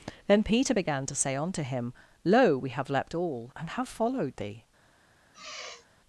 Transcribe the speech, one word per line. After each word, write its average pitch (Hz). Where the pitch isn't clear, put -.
Then 208
Peter 240
began 160
to 143
say 135
unto 156
him, 123
Lo, 202
we 135
have 127
leapt 135
all, 135
and 165
have 254
followed 226
thee. 104